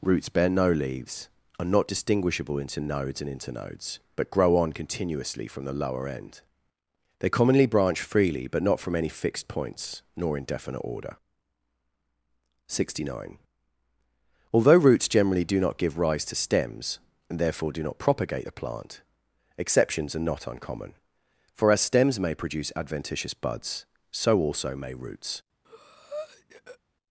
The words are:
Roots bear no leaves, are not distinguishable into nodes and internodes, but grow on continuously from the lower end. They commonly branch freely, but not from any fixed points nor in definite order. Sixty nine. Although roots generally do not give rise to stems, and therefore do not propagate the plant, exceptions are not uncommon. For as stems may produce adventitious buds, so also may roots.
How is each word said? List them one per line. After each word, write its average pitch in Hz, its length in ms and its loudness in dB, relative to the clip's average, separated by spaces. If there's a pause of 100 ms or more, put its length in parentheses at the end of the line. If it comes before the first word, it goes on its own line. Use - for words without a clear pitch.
Roots 92 260 2
bear 87 200 2
no 92 220 4
leaves, 65 580 -4 (300)
are 87 60 -4
not 92 220 2
distinguishable 90 680 -2
into 69 240 -6
nodes 71 400 -4
and 71 80 -6
internodes, 55 720 -10 (160)
but - 160 -4
grow 90 260 6
on 82 160 0
continuously 76 720 -6
from 67 180 -12
the 67 120 -6
lower 67 320 -4
end. 55 340 -12 (800)
They 95 100 0
commonly 131 380 6
branch 95 340 2
freely, 80 460 2
but 80 160 -2
not 98 160 2
from 87 160 -4
any 82 140 0
fixed - 380 -6
points - 540 -8 (140)
nor 80 240 -2
in 67 60 -8
definite 65 360 -8
order. - 360 -10 (1500)
Sixty - 340 -4
nine. 57 340 -8 (1120)
Although 143 360 8
roots 123 200 6
generally 95 380 4
do 95 140 0
not 92 180 0
give 82 220 -2
rise 80 260 0
to - 100 -10
stems, 60 600 -2 (320)
and 87 80 -6
therefore 78 340 -2
do 78 120 -6
not 76 160 -6
propagate 78 480 0
the - 80 -12
plant, - 480 -10 (560)
exceptions - 580 0
are 82 140 -2
not 76 180 -6
uncommon. 58 460 -10 (640)
For 107 180 6
as 101 80 4
stems 127 400 4
may 82 140 0
produce 78 420 -4
adventitious 73 560 -6
buds, - 520 -6 (280)
so 110 260 2
also 73 380 -2
may 65 180 -10
roots. 58 480 -12 (1700)